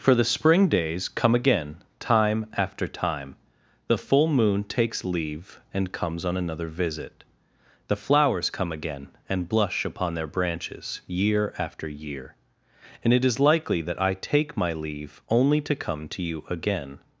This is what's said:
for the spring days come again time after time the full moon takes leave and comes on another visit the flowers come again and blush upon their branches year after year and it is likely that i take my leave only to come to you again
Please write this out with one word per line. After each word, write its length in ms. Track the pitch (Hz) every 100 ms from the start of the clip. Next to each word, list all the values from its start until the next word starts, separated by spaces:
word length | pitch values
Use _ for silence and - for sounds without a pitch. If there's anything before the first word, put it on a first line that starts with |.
for 140 | -
the 100 | 120
spring 420 | 117 - 156 175 190
days 400 | 101 80 87 -
come 280 | - 117
again 480 | 120 131 98 76 82 _ _
time 480 | - 113 107 110 107 -
after 300 | 92 - 90
time 480 | - 90 73 69 - _ _ _ _
the 140 | - 113
full 280 | - 139 160
moon 360 | 139 107 98
takes 420 | 101 - 113 -
leave 560 | 95 87 78 76 92 - _
and 200 | 98 92
comes 340 | - 85 82
on 100 | 87
another 320 | 92 87 80 82
visit 540 | 80 85 76 67 _ - _ _ _ _ _ _
the 80 |
flowers 540 | 104 - 147 147 95 -
come 220 | - 87
again 380 | 80 80 71 69 _ _
and 180 | 95 87
blush 380 | 110 98 -
upon 300 | 90 - 90
their 100 | 82
branches 760 | 78 92 90 82 - - - -
year 480 | - 87 101 104 104 -
after 280 | 82 - 78
year 460 | 76 76 69 65 _ _ _ _ _ - -
and 100 | 113
it 100 | 123
is 160 | 127 117
likely 440 | 143 160 - 87
that 180 | 80 85
i 140 | 95
take 420 | 92 - 147 147 -
my 160 | 87
leave 480 | 80 78 73 76 - _
only 320 | 117 135 151
to 140 | 147
come 320 | 143 - 76 78
to 160 | -
you 220 | 85 80 -
again 480 | 87 101 92 69 69 _ _